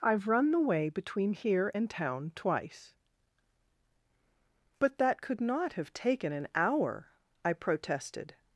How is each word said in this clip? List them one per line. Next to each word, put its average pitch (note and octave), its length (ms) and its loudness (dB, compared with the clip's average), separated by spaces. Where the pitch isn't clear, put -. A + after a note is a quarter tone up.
I've G#3+ 240 2
run A#3+ 220 4
the E4 100 4
way E3 300 2
between G3 440 -2
here F#3+ 400 0
and G#3+ 180 -2
town C#3+ 460 -4
twice." - 580 -2
"But C4+ 200 2
that C4 240 2
could B3 180 -4
not C4+ 320 -2
have E3+ 220 -6
taken A#3+ 380 -2
an C#3+ 220 -6
hour," F3 520 0
I E3+ 120 0
protested. D3 800 -4